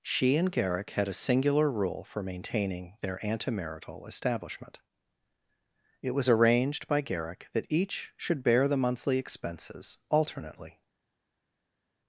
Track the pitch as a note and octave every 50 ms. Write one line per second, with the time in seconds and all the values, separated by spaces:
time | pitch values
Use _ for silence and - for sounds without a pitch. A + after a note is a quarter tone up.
0 | _ - - - C3 B2+ C#3 D#3 F3+ F#3 - - G2+ F#2 F2+ F2+ G2+ - - A#2
1 | G2+ G2 F#2 - - - B2 B2+ C3+ C#3+ C#3+ D3+ D#3 D3 B2 G#2+ G2 F2+ F2 E2+
2 | F2+ - - G#2+ F#2+ F#2+ F#2 F2+ - - - G#2+ G2+ F#2+ F#2 F2+ F2+ F2 G2 _
3 | - F#2+ F#2 - - G#2 A2 A2+ - - A#2 G2 E2+ D#2+ D#2 D#2+ - - E2 F2
4 | - - - - - B2+ A#2+ A2 F2 D#2+ - - - - - - _ _ _ _
5 | _ _ _ _ _ _ _ _ _ _ _ _ _ _ _ _ _ _ _ _
6 | - C3 B2 C#3 B2 B2+ A#2 A2 A#2 A2+ A#2+ A#2+ B2+ C#3 D3 - - - D3 D3
7 | C#3 - F#2 E2 D#2+ D#2+ F2 _ - - - A2+ - _ D3+ E3 G3 G3+ - -
8 | - - _ - - - E3+ C#3 B2+ B2+ A#2 B2 C3+ C#3 C#3+ C3+ C3 B2 B2 -
9 | - C#3+ C3 C3 B2+ - - - - E3+ E3+ - - - - - - - - _
10 | _ _ D3+ D#3 D#3 D3 - - - B2 - - F2+ D#2+ - _ _ _ _ _
11 | _ _ _ _ _ _ _ _ _ _ _ _ _ _ _ _ _ _ _ _
12 | _